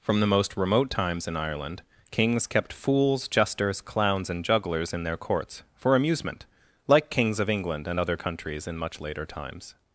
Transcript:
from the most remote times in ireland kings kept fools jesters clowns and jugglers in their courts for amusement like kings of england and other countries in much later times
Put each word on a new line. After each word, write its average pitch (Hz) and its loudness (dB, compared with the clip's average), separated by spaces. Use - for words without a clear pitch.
from 107 2
the 104 4
most 101 2
remote 104 2
times 87 -2
in 82 -4
ireland 78 -6
kings 117 0
kept - 0
fools 139 0
jesters 104 0
clowns 98 0
and 87 -4
jugglers 87 0
in 87 -4
their 82 -2
courts - -4
for 131 2
amusement 147 -2
like 151 6
kings 110 2
of 101 2
england 85 -2
and 87 0
other 87 0
countries 80 -6
in 82 -6
much 82 -6
later 76 -6
times 76 -12